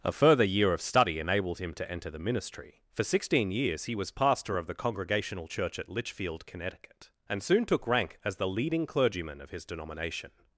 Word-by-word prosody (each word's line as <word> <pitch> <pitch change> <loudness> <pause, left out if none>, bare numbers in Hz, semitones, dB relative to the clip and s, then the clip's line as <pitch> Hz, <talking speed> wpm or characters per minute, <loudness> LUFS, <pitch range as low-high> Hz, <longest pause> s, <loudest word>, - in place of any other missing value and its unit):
A - - +1
further 150 +2 +8
year 100 -1 +4
of 85 - -2
study 80 -2 +4
enabled 90 +1 0
him 90 -3 -7
to - - -7
enter 85 -2 -7
the 80 - -11
ministry. 110 +6 -5
For - - -1
sixteen 95 - +2
years, 125 +7 -1
he 120 - -3
was 100 -4 -4
pastor 135 -7 +2
of 85 - -3
the - - -6
Congregational 105 -5 -2
church 80 - -4
at - - -8
Litchfield, 80 - -5
Connecticut, - - -11 0.2
and 100 -2 -3
soon 225 - +4
took 200 - +1
rank 120 -7 +1
as 100 -2 -3
the - - -1
leading 155 - -1
clergyman 90 - 0
of 70 - -15
his - - -10
denomination. 80 0 -7
95 Hz, 200 wpm, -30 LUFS, 85-120 Hz, 0.2 s, further